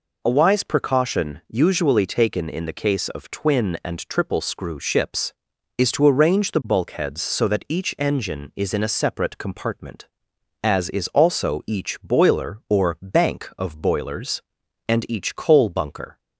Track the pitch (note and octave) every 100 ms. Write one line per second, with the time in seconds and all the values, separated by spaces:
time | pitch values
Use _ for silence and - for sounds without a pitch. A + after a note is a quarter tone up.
0 | _ _ A#2+ B2+ F3 G3+ - D3 - C3
1 | B2 - D2+ D2+ _ A2 E3+ F3+ D#3+ A#2
2 | F#2+ - A2+ F#2 D#2+ D#2+ E2 - G#2+ G2
3 | - D2+ - - D3+ C#3 G#2 E2+ - E2+
4 | - - - F2 - - F2 D2+ - C3
5 | D2+ - - _ _ _ _ - B2+ -
6 | C#3+ C3+ D#3 G3 G3+ D#3 G#2+ G2+ F2 -
7 | D2 D2+ - - G#2+ G#2 - E3+ - -
8 | C#3+ C#3+ F#2 D2 C#2+ - G2+ G#2 G#2+ -
9 | C3+ - F2+ - G2+ - A#2 - C#2+ -
10 | - _ _ _ _ _ A2+ G2 F2 G2
11 | - - E3+ - E2+ D2+ - G#2 - -
12 | F#2 B2+ F3+ D#2+ C#2 G#2+ _ G2+ F2+ D#2+
13 | F#2+ E3 D3+ - - - F#2 D#2 F2+ D#2+
14 | C2+ D2+ B2+ - _ _ _ _ - A2+
15 | A2 A2 - - - D#3 A2 F2+ D2+ -
16 | B1+ _ _